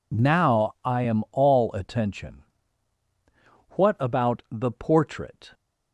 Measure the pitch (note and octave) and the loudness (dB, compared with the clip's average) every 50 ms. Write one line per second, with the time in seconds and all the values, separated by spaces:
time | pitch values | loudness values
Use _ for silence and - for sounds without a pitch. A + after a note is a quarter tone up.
0 | _ _ - G#2 A#2+ C#3 D#3 F3+ F3 C#3+ A#2 G#2+ G#2+ G#2+ - _ - B2+ B2 B2 | _ _ -2 0 2 2 2 2 2 2 2 2 0 -2 -4 _ -6 -4 -2 -2
1 | B2 A#2+ A2 G#2+ G#2+ _ - C3+ C3+ C#3+ C#3 B2+ A#2 G#2 - G2 F#2 - - B2 | -2 0 0 -2 -2 _ -2 2 2 4 4 4 2 0 -4 -8 -10 -6 -4 -4
2 | A2 G2+ F#2 - - C#2 C#2 C#2 _ _ _ _ _ _ _ _ _ _ _ _ | -4 -4 -6 -8 -16 -16 -18 -20 _ _ _ _ _ _ _ _ _ _ _ _
3 | _ _ _ _ _ _ _ _ _ _ _ _ _ _ - - F#3 G#3+ G#3 _ | _ _ _ _ _ _ _ _ _ _ _ _ _ _ -2 0 0 0 2 _
4 | C3+ B2 A#2 C3 A#2+ A#2+ A#2 - _ _ - A2 B2+ B2 A2+ _ - - D#3+ D#3+ | -4 -2 -2 0 0 0 -2 -2 _ _ -8 -4 -4 -6 -6 _ -2 2 2 2
5 | D3 - - - C#2+ - - _ - - _ _ _ _ _ _ _ _ | 2 0 -6 -12 -12 -12 -14 _ -20 -20 _ _ _ _ _ _ _ _